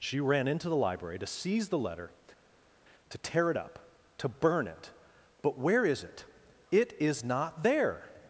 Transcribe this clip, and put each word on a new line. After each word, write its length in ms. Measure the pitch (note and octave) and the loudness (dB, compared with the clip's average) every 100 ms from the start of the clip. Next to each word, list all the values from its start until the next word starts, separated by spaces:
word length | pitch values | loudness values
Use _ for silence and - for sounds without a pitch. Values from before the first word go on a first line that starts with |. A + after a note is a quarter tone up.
She 180 | - C3+ | -2 0
ran 280 | C3+ C#3+ C3 | 2 4 2
into 200 | D#3 E3+ | 0 0
the 80 | |
library 440 | D#3 G2+ F2+ F2 F#2 | 2 2 0 -6 -6
to 80 | G2 | -8
seize 420 | - F3 A3 G3+ | -6 -2 -2 0
the 80 | E3 | 0
letter, 340 | G2+ E2+ E2+ - - - _ _ _ _ - - _ | 0 -4 -12 -16 -20 -20 _ _ _ _ -20 -20 _
to 80 | - | -12
tear 320 | - D#3+ E3+ | -2 2 2
it 80 | C#3 | 0
up, 340 | - - - - _ - | -6 -16 -20 -20 _ -8
to 100 | C3+ | -6
burn 380 | - D#3+ E3+ G2+ | 2 4 4 -2
it, 260 | D#2+ - - - - _ _ | -8 -18 -20 -20 -20 _ _
but 160 | D3 C3 | -2 0
where 260 | C#3 A#3 | 2 2
is 200 | G#3 C3+ | 2 0
it? 240 | F2 - - - - - _ | -4 -16 -20 -20 -20 -20 _
It 220 | F#3+ A#3+ - | 2 2 0
is 220 | D3+ C3+ | 0 0
not 400 | A#2 B2+ D#3+ D#3+ | -2 -2 -2 0
there! 480 | G3+ D4+ F3+ F2 - - | 2 2 0 -2 -12 -20